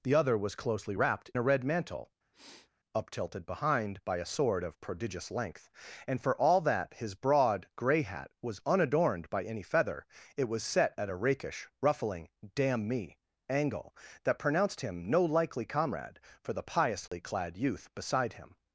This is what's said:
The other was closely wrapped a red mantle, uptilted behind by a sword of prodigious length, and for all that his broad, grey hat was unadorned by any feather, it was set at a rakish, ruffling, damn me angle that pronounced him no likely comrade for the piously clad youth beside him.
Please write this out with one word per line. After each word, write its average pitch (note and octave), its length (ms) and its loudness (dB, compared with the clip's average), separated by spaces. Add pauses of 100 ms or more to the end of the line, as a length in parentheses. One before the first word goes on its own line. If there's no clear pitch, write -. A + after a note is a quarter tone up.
The C3 120 4
other C3+ 200 4
was G2+ 200 -2
closely G#2+ 400 -2
wrapped A2 420 0
a B2 60 0
red C3+ 200 4
mantle, C3+ 480 -2 (840)
uptilted G2+ 540 -4
behind G#2+ 580 -2
by F#2 120 0
a F2 120 -4
sword G#2 340 2
of E2 160 -6
prodigious F2 520 -6
length, G#2 400 -6 (340)
and C3 160 -2
for C3 160 2
all E3+ 240 6
that A2+ 320 0
his G#2 220 -6
broad, B2+ 600 4
grey C#3 280 2
hat F#2 280 -8 (120)
was A2+ 200 -6
unadorned C#3+ 680 2
by G2 120 0
any G#2 200 -6
feather, A2 420 0 (320)
it C#3 60 2
was A2+ 180 0
set - 380 2
at G2+ 100 -2
a F#2 60 -4
rakish, G#2+ 520 -2 (140)
ruffling, G#2+ 480 0 (240)
damn B2+ 340 0
me A2 300 -4 (320)
angle C#3 460 -2 (280)
that B2+ 140 2
pronounced E3 440 0
him F2 280 -4
no F3 160 4
likely D#3 400 0
comrade G2+ 540 -4 (240)
for A#2 100 -4
the F#2+ 100 -4
piously A2 560 0
clad F2 380 -4
youth A2+ 380 -2
beside B2 380 -2
him. - 220 -18 (180)